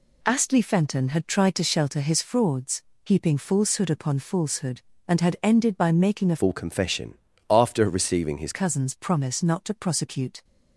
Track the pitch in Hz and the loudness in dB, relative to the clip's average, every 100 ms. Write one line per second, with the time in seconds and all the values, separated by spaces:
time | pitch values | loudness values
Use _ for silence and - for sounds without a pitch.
0 | _ _ - 262 - 262 - 202 151 135 | _ _ -2 0 2 2 2 0 0 -2
1 | 131 160 - - 190 185 160 170 143 151 | -2 -2 -2 2 2 2 -2 0 0 -2
2 | 139 160 - 247 202 131 131 - _ _ | -2 -2 -2 0 0 -2 -6 -10 _ _
3 | - 190 175 143 - 196 214 - 185 151 | 0 2 2 -2 0 0 0 -2 -2 -2
4 | 156 139 - 190 151 - 135 127 _ - | -2 -4 -2 -4 -2 -4 -6 -8 _ -20
5 | - 175 175 165 208 226 226 185 170 165 | -2 0 0 0 2 4 2 0 2 4
6 | 196 208 185 160 95 - 82 - 90 - | 2 2 0 2 0 0 -6 -2 -2 -4
7 | 57 - _ _ _ 107 120 - 104 90 | -8 -16 _ _ _ 4 4 2 2 2
8 | - 90 78 71 76 - 185 143 131 - | 0 0 -2 -4 -8 -4 -4 -2 -4 -8
9 | - 165 131 - 170 165 - 208 185 151 | -2 -2 -2 -2 0 -2 -4 -6 -4 -4
10 | 147 - 123 - _ _ _ | -4 -6 -6 -8 _ _ _